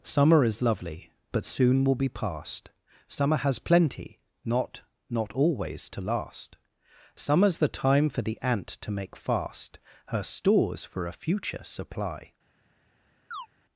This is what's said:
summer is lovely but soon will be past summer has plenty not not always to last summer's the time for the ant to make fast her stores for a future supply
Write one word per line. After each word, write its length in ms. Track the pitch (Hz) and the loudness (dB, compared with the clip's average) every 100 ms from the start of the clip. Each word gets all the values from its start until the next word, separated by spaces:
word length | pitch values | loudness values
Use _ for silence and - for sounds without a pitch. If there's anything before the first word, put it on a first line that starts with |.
summer 400 | - - 147 160 | 0 4 6 6
is 200 | 120 107 | 4 2
lovely 480 | 120 104 85 80 - _ _ | 0 0 -4 -10 -14 _ _
but 140 | 107 | -2
soon 380 | - - 127 131 | -2 4 4 6
will 120 | 135 | 2
be 140 | 127 135 | 2 -2
past 640 | - 101 78 - - - _ _ _ _ | -2 -6 -6 -6 -6 -8 _ _ _ _
summer 300 | - 143 151 | -2 0 2
has 220 | 143 131 | 0 -2
plenty 600 | - 170 156 - - - _ _ | 2 4 4 -2 -12 -16 _ _
not 380 | 113 123 120 - _ _ _ | -4 -2 -4 -10 _ _ _
not 200 | 117 107 | -4 -4
always 560 | 131 160 120 80 78 - | 0 0 0 -4 -6 -6
to 120 | - | -6
last 560 | 92 113 78 - - - _ _ _ _ _ | -4 -4 -6 -12 -14 -16 _ _ _ _ _
summer's 440 | - - 151 202 160 | -4 0 4 4 2
the 80 | 143 | -2
time 420 | - 135 139 151 | 0 2 4 2
for 140 | - | 0
the 160 | 107 104 | -4 -4
ant 260 | 127 113 - - | -2 -2 -4 -10
to 80 | - | -6
make 260 | 101 98 | -4 -6
fast 600 | - - 110 80 - - - _ - - | -8 -2 -2 -2 -6 -8 -10 _ -20 -6
her 160 | 107 | -2
stores 600 | - - 185 214 101 87 | 0 0 4 4 2 -2
for 200 | - - | -6 -6
a 80 | 85 | -6
future 500 | - - 202 - - | -6 -4 -2 -4 -8
supply 680 | - - 87 - 98 78 - _ _ _ _ _ _ _ _ _ _ 1077 932 _ _ | -6 -8 -6 -6 -6 -8 -14 _ _ _ _ _ _ _ _ _ _ -14 -14 _ _